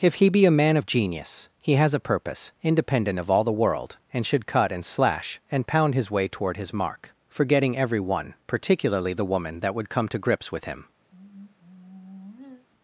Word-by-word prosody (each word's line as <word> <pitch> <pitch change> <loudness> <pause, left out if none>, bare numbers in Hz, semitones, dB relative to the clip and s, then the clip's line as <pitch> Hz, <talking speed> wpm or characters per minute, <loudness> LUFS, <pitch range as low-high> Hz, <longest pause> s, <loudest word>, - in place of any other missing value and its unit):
If 175 -5 +4
he 195 -1 +6
be 200 0 +6
a 180 - +7
man 155 0 +5
of 150 - +1
genius, 90 - -2
he 150 - 0
has 150 +2 +4
a 145 - -1
purpose - - -2
independent 130 - +1
of 90 - -7
all 95 +3 +5
the 110 -1 -1
world, 115 - -1 0.2
and 120 -3 -2
should 125 -2 0
cut - - +2
and 90 -2 -6
slash - - 0
and 130 -3 -1
pound 155 -2 +3
his 130 -6 -1
way 100 -2 0
toward - - -4
his - - -8
mark, - - -6
forgetting 140 -3 +2
every 125 -4 0
one, 95 0 -4
particularly 95 -2 0
the 105 - -2
woman 85 -3 -4
that 95 -1 -1
would 110 -2 -6
come 120 -3 -1
to - - -4
grips - - -1
with - - -7
him. - - -10
120 Hz, 190 wpm, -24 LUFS, 95-145 Hz, 0.2 s, a